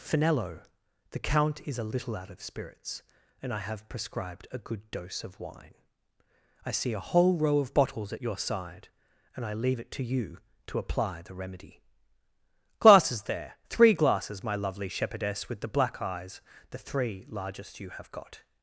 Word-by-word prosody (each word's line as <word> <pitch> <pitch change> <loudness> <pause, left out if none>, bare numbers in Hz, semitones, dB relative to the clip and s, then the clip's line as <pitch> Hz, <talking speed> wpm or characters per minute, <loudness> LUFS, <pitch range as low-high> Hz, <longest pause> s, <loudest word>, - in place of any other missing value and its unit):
Finello, 150 - +1 0.5
the - - -6
count 150 0 +1
is 140 -5 -5
a 115 - -3
little 120 0 -4
out 90 - -11
of - - -16
spirits, - - -9 0.4
and 130 -3 -5
I 105 - -2
have 110 +1 -7
prescribed 100 -5 -7
a 125 - -6
good 110 -1 -9
dose 90 +2 -6
of - - -12
wine. - - -13 0.9
I - - -3
see 125 - 0
a 105 -4 -6
whole 180 +1 +6
row 150 -3 +3
of 140 -1 -3
bottles 115 -7 +2
at - - -8
your 115 -5 -3
side, 90 -4 -5 0.5
and 125 - -5
I 105 - -4
leave 125 +3 0
it 115 - -12
to 135 - -4
you 125 -4 -3 0.3
to - - -3
apply 85 - -3
the 95 +2 -15
remedy. 95 -1 -11 1.0
Glasses 190 - +10
there! - - -6
three 230 -1 +9
glasses, 105 - +1
my 105 -3 -2
lovely 100 -1 -4
shepherdess 105 0 -3
with 115 -4 -7
the - - -4
black 130 +1 0
eyes 90 0 -6 0.3
the - - -9
three 120 -8 -3
largest 95 -1 -8
you 95 - -10
have - - -13
got." - - -13
110 Hz, 175 wpm, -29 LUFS, 95-130 Hz, 1.0 s, Glasses